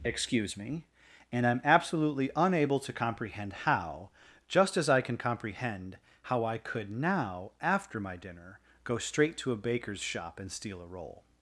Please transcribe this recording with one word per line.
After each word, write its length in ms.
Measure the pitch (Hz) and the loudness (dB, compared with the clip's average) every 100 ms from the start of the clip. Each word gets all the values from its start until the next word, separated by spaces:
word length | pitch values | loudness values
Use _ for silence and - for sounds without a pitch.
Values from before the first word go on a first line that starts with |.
"Excuse 540 | 120 113 - 120 101 101 | -4 -4 0 0 0 -6
me, 260 | 110 160 - _ - - _ | -8 -8 -10 _ -20 -20 _
and 140 | 123 | 2
I'm 160 | 120 127 | 4 4
absolutely 680 | 143 170 - 165 151 135 135 | 8 6 6 0 2 2 0
unable 440 | 147 185 175 147 135 | 2 2 4 4 2
to 140 | - | -2
comprehend 600 | - 117 110 110 104 101 - | -2 -2 -2 -8 -6 -8 -2
how... 460 | - 120 82 76 95 _ - - _ | 2 2 0 -8 -14 _ -20 -20 _
just 280 | 175 190 185 | 4 6 4
as 120 | 147 | 6
I 120 | 131 | 4
can 180 | - 117 | 4 -2
comprehend 800 | 123 120 110 95 123 98 92 - _ _ | 0 -2 -4 -4 -6 -4 -10 -14 _ _
how 220 | - 123 | -2 0
I 120 | 110 113 | 0 -2
could 320 | - 117 101 | -6 -6 -6
now, 640 | 110 165 190 110 90 98 _ | -2 0 0 -2 -6 -12 _
after 380 | 160 196 - 113 | 0 0 -2 -6
my 160 | 98 | -6
dinner, 440 | 90 92 87 87 - _ _ | -8 -12 -14 -18 -20 _ _
go 140 | - 117 | -4 -2
straight 400 | - - 151 170 | 0 2 2 2
to 140 | 131 | -4
a 40 | |
baker's 460 | 113 120 120 - 98 | -2 0 -2 -4 -8
shop 380 | - 107 85 - | -6 -6 -8 -10
and 120 | 95 | -10
steal 300 | - 110 92 | -8 -10 -10
a 60 | 87 | -12
roll." 400 | 90 71 95 _ _ | -10 -10 -14 _ _